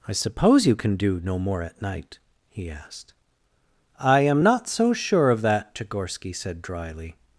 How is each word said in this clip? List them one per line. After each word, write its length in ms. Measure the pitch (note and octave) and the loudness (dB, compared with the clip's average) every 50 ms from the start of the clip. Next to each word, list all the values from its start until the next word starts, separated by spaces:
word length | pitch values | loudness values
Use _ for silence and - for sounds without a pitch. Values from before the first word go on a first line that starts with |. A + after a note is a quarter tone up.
| _ | _
"I 60 | - G#2 | -6 -6
suppose 520 | - - - - - D#3+ G#3 C4+ C#4+ A3 | -4 -6 -6 -2 2 4 6 6 6 6
you 100 | D3+ A2 | 4 2
can 200 | - - A2 G2+ | 2 2 -2 0
do 260 | F2+ G2+ G2+ F#2 F2 E2+ | 2 0 0 0 -2 -4
no 140 | F#2+ F#2 | -4 -4
more 240 | F#2 F#2 G2 G2 F2+ | -2 -2 -2 -4 -4
at 200 | E2+ E2 - _ | -6 -8 -10 _
night?" 380 | G2+ G2 F#2 E2+ D#2+ _ - _ _ _ _ _ _ _ | -10 -8 -8 -10 -12 _ -20 _ _ _ _ _ _ _
he 200 | _ G#2 F2+ E2 | _ -12 -10 -10
asked. 440 | D#2 D2 - - - - - _ _ _ _ _ _ _ _ _ _ _ _ _ _ _ _ _ _ - | -12 -14 -16 -18 -20 -20 -20 _ _ _ _ _ _ _ _ _ _ _ _ _ _ _ _ _ _ -2
"I 220 | C3+ C3 C3+ C#3 | 2 4 4 6
am 220 | C#3+ D3 C#3+ D3 | 6 4 4 4
not 260 | E3 G#3 B3 A#3+ A#3+ - | 4 4 4 2 -2 -8
so 240 | - - A3+ A#3+ | -2 0 2 2
sure 380 | A#3 - - - G#3 F3 D3 C3 | 2 -2 -2 0 2 4 4 4
of 120 | A#2+ A2 | 2 2
that," 320 | A2 A2 G#2+ G#2 - _ _ | 2 0 0 0 -2 _ _
Tchigorsky 600 | - G#2 - - G2+ F#2 F2+ - - - F#2+ F2 | -14 -12 -8 -6 -6 -6 -6 -8 -10 -10 -10 -10
said 280 | - - G2 F2 E2+ | -8 -8 -8 -10 -10
dryly. 540 | F2 - F2+ E2+ E2+ E2 D#2+ D#2+ D#2+ D#2+ - _ _ _ _ | -10 -10 -8 -8 -8 -10 -10 -12 -14 -14 -16 _ _ _ _